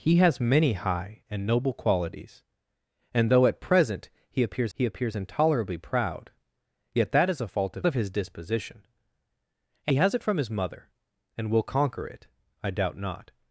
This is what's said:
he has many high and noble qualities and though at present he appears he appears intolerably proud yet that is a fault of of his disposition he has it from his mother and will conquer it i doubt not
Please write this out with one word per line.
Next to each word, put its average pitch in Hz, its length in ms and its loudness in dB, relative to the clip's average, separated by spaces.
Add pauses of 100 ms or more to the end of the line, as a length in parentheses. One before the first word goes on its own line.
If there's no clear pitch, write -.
he 170 120 4
has 175 240 4
many 127 340 2
high 95 560 -4
and 98 160 -4
noble 123 280 0
qualities - 680 -2 (720)
and 117 160 2
though 127 160 6
at 110 160 0
present 147 480 0 (220)
he 127 100 -2
appears 117 320 -2
he 123 100 -2
appears 117 320 -4
intolerably 107 640 -2
proud 92 540 -4 (640)
yet 110 200 0
that 170 160 4
is 170 100 -4
a 113 80 -4
fault 98 320 -4
of 92 100 -6
of 131 80 0
his 107 160 -2
disposition 95 760 -6 (1000)
he 139 80 4
has 175 180 4
it 240 80 -2
from 202 140 -2
his 123 140 -2
mother 98 420 -4 (460)
and 110 120 -4
will 113 140 2
conquer 135 420 -2
it - 220 -16 (340)
i 101 80 -2
doubt 92 280 -4
not 98 340 -8 (180)